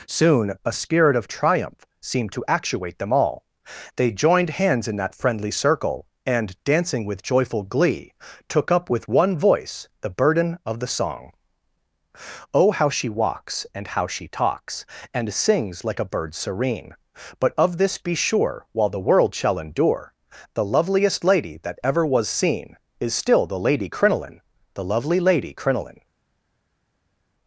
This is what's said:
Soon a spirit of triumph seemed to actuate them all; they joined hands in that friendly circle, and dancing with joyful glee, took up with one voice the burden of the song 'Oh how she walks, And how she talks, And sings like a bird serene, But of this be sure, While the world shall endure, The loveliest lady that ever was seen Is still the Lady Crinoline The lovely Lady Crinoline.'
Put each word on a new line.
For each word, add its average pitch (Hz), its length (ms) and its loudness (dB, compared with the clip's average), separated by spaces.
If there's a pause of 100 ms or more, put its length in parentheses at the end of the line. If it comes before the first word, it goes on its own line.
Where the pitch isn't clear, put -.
Soon 123 460 4 (120)
a 117 60 0
spirit 156 440 2
of 117 120 0
triumph 147 580 -2 (160)
seemed 117 300 -4
to 123 160 -6
actuate 110 500 -2
them 101 160 -2
all; 101 320 0 (520)
they 123 140 2
joined 170 380 4
hands 147 380 0
in 107 80 -4
that 95 180 -4
friendly 107 380 -2
circle, 98 560 -2 (180)
and 113 380 -2
dancing 143 420 0
with 101 160 -6
joyful 127 400 0
glee, 107 500 0 (380)
took - 220 0
up 175 180 2
with 120 180 -2
one 165 300 4
voice 143 520 0 (120)
the 104 80 -4
burden 160 560 2
of 113 140 -4
the 123 80 -4
song 65 460 -4 (1160)
'Oh 180 200 6
how 156 180 0
she 139 200 -4
walks, 104 680 -4
And 98 140 -8
how 90 180 -2
she 87 200 -10
talks, - 600 -4 (260)
And 117 180 -4
sings 113 520 0
like 110 160 -4
a 110 60 -2
bird 82 280 -4
serene, 104 640 -6 (440)
But - 160 2
of 170 220 2
this 190 220 0
be 175 160 -2
sure, 110 560 0
While 107 180 0
the 98 100 -4
world 120 360 4
shall 98 240 0
endure, 101 560 -2 (400)
The 110 100 0
loveliest 185 580 2
lady 139 380 2
that - 240 -8
ever 151 220 2
was 123 240 2
seen 123 480 -4 (220)
Is 120 140 -2
still 185 320 2
the 92 140 -6
Lady 107 300 0
Crinoline 90 500 -2 (320)
The 95 120 -8
lovely 123 360 0
Lady 156 320 0
Crinoline.' 104 480 -4 (1500)